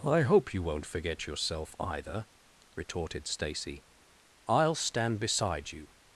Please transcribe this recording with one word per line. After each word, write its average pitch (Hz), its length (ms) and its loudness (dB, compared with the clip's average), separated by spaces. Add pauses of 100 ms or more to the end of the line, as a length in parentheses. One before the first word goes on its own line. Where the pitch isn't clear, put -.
"I 151 180 4
hope 165 320 6
you 95 100 0
won't 76 220 -2
forget 82 420 -4
yourself 78 520 -4
either," 85 460 -4 (500)
retorted - 520 -6
Stacy. 73 560 -6 (640)
"I'll 156 280 4
stand 117 440 0
beside 92 520 0
you. 76 180 -12 (260)